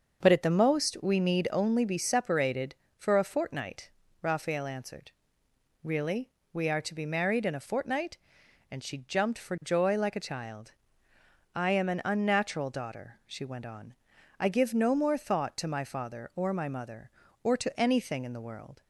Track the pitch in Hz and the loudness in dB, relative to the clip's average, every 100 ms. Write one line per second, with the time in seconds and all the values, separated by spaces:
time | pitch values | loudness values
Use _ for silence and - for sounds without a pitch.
0 | _ _ 185 175 165 175 240 302 - - | _ _ 6 6 4 4 4 4 -2 -2
1 | 185 196 180 180 175 175 214 233 226 175 | 0 2 2 2 0 0 2 2 0 -2
2 | - 247 - 165 135 131 135 - _ _ | 0 0 2 0 2 0 -6 -10 _ _
3 | - 202 190 285 339 151 101 - - _ | 2 4 4 -2 -2 -6 -8 -12 -20 _
4 | _ _ 165 156 - 147 139 131 127 - | _ _ -2 -2 -2 -4 -4 -6 -10 -16
5 | - _ _ _ _ _ _ _ 156 156 | -18 _ _ _ _ _ _ _ -4 -2
6 | 151 214 254 _ _ 165 160 156 - 160 | 0 -2 -6 _ _ -2 0 0 -2 -6
7 | 151 160 185 226 214 143 - 240 233 269 | -4 0 2 2 0 -4 -2 -4 0 -2
8 | 339 - _ _ _ _ _ 135 - 139 | -2 -10 _ _ _ _ _ -10 -8 -10
9 | 127 190 214 226 - 175 151 170 185 214 | -2 0 2 -2 -6 -8 0 2 4 2
10 | 208 202 - 131 113 107 113 _ _ _ | 0 -2 -6 -8 -8 -12 -16 _ _ _
11 | _ _ _ _ _ 175 180 196 185 180 | _ _ _ _ _ -2 2 2 2 0
12 | - 208 208 202 208 165 135 135 117 110 | 0 0 4 4 2 -4 -4 -4 -8 -10
13 | 104 - _ - 135 127 117 107 104 - | -16 -20 _ -10 -8 -8 -10 -12 -16 -20
14 | _ _ - _ 190 214 247 226 226 277 | _ _ -20 _ 0 4 2 4 4 4
15 | 294 302 - 185 139 - 160 143 135 135 | 2 0 0 0 0 -4 -4 -4 -4 -6
16 | 120 120 117 - 185 190 147 131 117 113 | -8 -10 -10 -4 -2 0 -2 -4 -8 -12
17 | 120 _ - _ 233 247 - - 240 254 | -18 _ -20 _ 0 2 0 0 4 2
18 | - 139 123 120 113 110 113 - | 2 -4 -4 -8 -8 -10 -14 -18